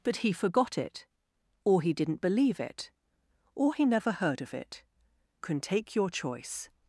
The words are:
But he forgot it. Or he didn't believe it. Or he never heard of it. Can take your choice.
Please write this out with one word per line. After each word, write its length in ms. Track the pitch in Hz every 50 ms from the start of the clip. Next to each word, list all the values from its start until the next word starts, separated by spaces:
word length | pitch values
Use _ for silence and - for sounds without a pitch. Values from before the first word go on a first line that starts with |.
| _
But 140 | 247 202
he 140 | - - 220
forgot 460 | 175 - - 190 175 247 254 - -
it. 280 | - 127 - - - - _ _ _ _ _ _ _ _ _ _ _ _
Or 180 | 208 190 180
he 120 | 151 170 151
didn't 280 | - 156 160 156 -
believe 380 | - 180 196 233 277 262 196 -
it. 320 | 120 - - - - - _ _ _ _ _ _ _ _ _ _ _ _ _
Or 180 | - - - 208
he 120 | - 302
never 260 | 254 233 220 - 233
heard 300 | 190 - 196 156 131 -
of 120 | 131 - -
it. 300 | 127 - _ - - _ _ _ _ _ _ _ _ _ _ _
Can 220 | _ - - 156 143
take 340 | - - 190 220 220 - -
your 160 | 220 196
choice. 640 | 180 - - - 135 123 120 - - - - - - _ _ _